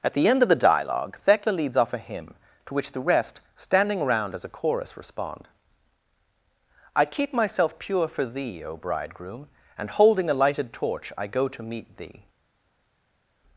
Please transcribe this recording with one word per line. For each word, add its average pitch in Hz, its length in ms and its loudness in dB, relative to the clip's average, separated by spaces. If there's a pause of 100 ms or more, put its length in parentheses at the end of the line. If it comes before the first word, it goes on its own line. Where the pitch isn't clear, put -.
At 127 100 0
the 147 140 4
end 254 140 6
of 233 80 6
the 180 60 8
dialogue 71 600 0
Thecla 214 340 4
leads 151 260 0
off 120 160 2
a 120 40 -6
hymn, 92 360 -10 (320)
to - 80 -12
which 139 180 -4
the - 80 -6
rest, 135 420 0 (140)
standing 196 460 0
around 113 320 0
as 90 100 -8
a - 60 -12
chorus - 480 -4
respond:" - 500 -10 (1500)
I 147 100 6
keep 285 280 -2
myself 202 460 2
pure 180 280 0
for 151 180 -2
Thee, 117 380 -8
O 78 140 -8
Bridegroom, 90 720 -6 (300)
and - 120 -6
holding 202 400 4
a 147 40 2
lighted 135 400 2
torch 104 440 -4
I 104 100 -6
go 127 200 0
to 131 160 -10
meet 113 360 -10
Thee." - 260 -14 (1300)